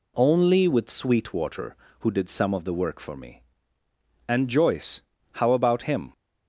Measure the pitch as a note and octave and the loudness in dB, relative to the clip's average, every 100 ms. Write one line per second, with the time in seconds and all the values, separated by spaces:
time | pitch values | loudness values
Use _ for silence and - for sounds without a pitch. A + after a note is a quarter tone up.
0 | _ - C3 E3+ F3 F#3 F#3 B2+ - - | _ 2 4 4 4 4 4 2 -2 -6
1 | C3 A#2+ - G#2+ D#2 - A#1 - _ _ | 0 0 0 -6 -4 -6 -12 -14 _ _
2 | A2+ G2 F2+ - G2 G2 F2 F2 F2 - | -2 0 -2 -2 0 0 -4 -2 -4 -6
3 | - C#2 B1 A#1+ _ _ _ _ _ _ | -14 -12 -14 -20 _ _ _ _ _ _
4 | _ _ - B2 C3 B2+ E3 F2 - - | _ _ -4 -2 0 2 2 0 -6 -10
5 | _ _ _ - A#2 B2+ B2 A#2+ - C3 | _ _ _ 0 2 4 2 0 -2 -6
6 | C2 _ _ _ | -6 _ _ _